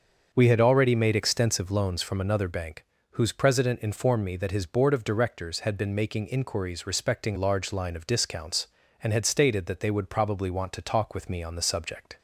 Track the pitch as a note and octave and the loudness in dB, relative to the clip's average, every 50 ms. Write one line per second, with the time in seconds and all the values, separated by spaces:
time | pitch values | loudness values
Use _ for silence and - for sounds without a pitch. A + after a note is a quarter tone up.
0 | _ _ _ _ _ _ _ C3 B2 A#2+ A#2 G#2+ A#2 B2 C3 C3+ C3+ B2 A#2+ A2+ | _ _ _ _ _ _ _ 6 6 8 8 6 6 6 6 6 6 4 4 4
1 | A2+ A2 G#2+ G#2 - - - - A#2+ A2 - - F#2+ F2 G2 G#2 G2+ F#2+ F2+ F2 | 4 4 2 2 0 0 0 2 2 2 2 -2 -2 0 0 0 0 0 -2 -4
2 | - - G2 G2 F#2+ G2 G#2+ G#2 G2+ F2 F2 F2 E2 D#2+ D2+ - _ _ _ _ | -4 -4 -2 -2 0 0 0 0 0 -2 -4 -6 -8 -8 -12 -16 _ _ _ _
3 | _ _ _ - A#2 G#2+ - - - C#3 B2+ C3 B2 B2 A#2+ - - G#2+ G2+ - | _ _ _ -2 -2 -2 0 2 2 4 4 4 2 0 0 -2 -4 -6 -6 0
4 | - B2+ B2 A2+ G2+ F#2 F2+ F2+ G2+ F#2+ F#2 G#2 F#2 - - A#2+ C3 C#3+ C#3+ B2+ | 2 2 2 2 0 -4 -4 -4 -4 -2 -2 -4 -4 -2 0 2 2 4 2 0
5 | G#2 - G#2+ G#2+ A#2+ A2 _ - F2 E2 E2 - - A2 G2+ F#2+ G#2+ G2+ G2+ G#2 | 0 -2 0 0 0 0 _ -10 -10 -8 -8 -4 -4 -4 -2 -2 -2 -2 0 -2
6 | G#2+ G#2+ - A2 G#2 - B2+ C3+ B2+ - - G#2 F#2 F2+ F2 E2+ - G2 F2+ - | -2 -2 -2 -6 -6 -4 -4 -4 -4 -2 -4 -4 -4 -4 -6 -8 -6 -4 -6 -2
7 | - - A#2+ - - A2+ G2+ F#2 F#2+ G2 G2 G2 F#2+ - G#2 F#2+ F#2 F2+ E2+ E2+ | -2 -2 -2 -2 -2 -4 -2 0 0 0 0 0 -2 -4 -6 -4 -4 -6 -8 -8
8 | E2 - A#2+ A2+ - - - F#2 D#2+ F2 - - - _ _ _ _ _ _ _ | -4 -2 -2 -2 -2 -4 -6 -12 -10 -6 -6 -6 -6 _ _ _ _ _ _ _
9 | - A2+ G#2 A2+ F#2+ - - - D3 C3+ G#2+ G2+ E2+ - F#2 - - G#2+ G#2 G2+ | -2 0 0 2 0 2 2 4 4 4 2 0 -4 -4 -6 -4 -2 -2 -2 -2
10 | G2 - - A2+ G#2+ G#2 G#2 F#2 G2 F#2 F2 F#2 F#2+ F#2 - - - - - A2+ | -4 -2 -2 -2 -2 0 -2 -2 -4 -4 -2 -4 -6 -6 -8 -12 -8 -2 -2 -2
11 | G#2 - - F2+ - - F#2 F2 E2 E2 E2+ E2+ - - - F2 E2+ - - - | -2 -2 -8 -10 -6 -6 -6 -6 -6 -8 -6 -4 -4 -2 -2 -4 -6 -8 -12 -14
12 | _ _ - _ | _ _ -20 _